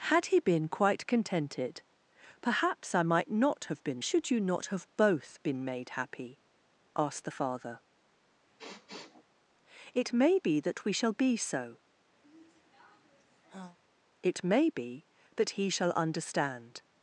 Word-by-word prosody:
Had 330 +3 +5
he 370 - +5
been 165 - +2
quite 200 +4 +2
contented 175 - -1 0.6
perhaps 335 - 0
I 175 -2 +4
might 170 +1 +2
not 255 +7 +2
have 155 -3 -7
been 130 -5 -5
should 335 - +1
you 250 -4 +3
not 180 -4 -1
have 190 -3 -6
both 200 - +2
been 135 -5 -3
made 125 -1 -6
happy?" 130 0 -8 0.5
asked 150 -2 -2
the 155 - -6
father. 125 -5 -5 2.1
"It 250 0 -1
may 295 +11 +6
be 315 -4 +1
that - - -4
we 205 - +1
shall 225 +3 +2
be 255 +2 +3
so. 125 - -4 2.4
It 180 0 -1
may 225 - +5
be 125 - -8 0.3
that 445 -2 +2
he 195 -3 -1
shall 175 -1 +1
understand." 155 -7 -2
175 Hz, 130 wpm, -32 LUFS, -, 2.4 s, may